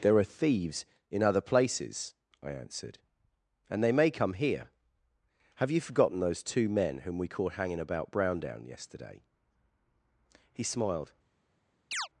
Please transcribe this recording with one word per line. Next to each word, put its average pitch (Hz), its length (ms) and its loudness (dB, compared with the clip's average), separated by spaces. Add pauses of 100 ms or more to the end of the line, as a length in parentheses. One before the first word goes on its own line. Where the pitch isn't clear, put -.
"There 107 160 6
are 98 220 2
thieves 98 460 0 (260)
in 98 100 0
other 101 200 4
places," - 720 0 (260)
I 71 100 -8
answered. 62 480 -12 (680)
"And 104 140 0
they 117 80 4
may 151 180 4
come 98 240 0
here. 92 360 -2 (840)
Have 135 140 -2
you 160 100 0
forgotten 107 400 4
those 87 240 0
two 113 260 0
men 87 300 0
whom 87 200 -6
we 90 80 -2
caught 90 260 -4
hanging 90 260 -4
about 82 320 -4
Browndown 78 540 -2
yesterday?" 55 560 -16 (1300)
He 117 100 -6
smiled. 95 500 -4 (1080)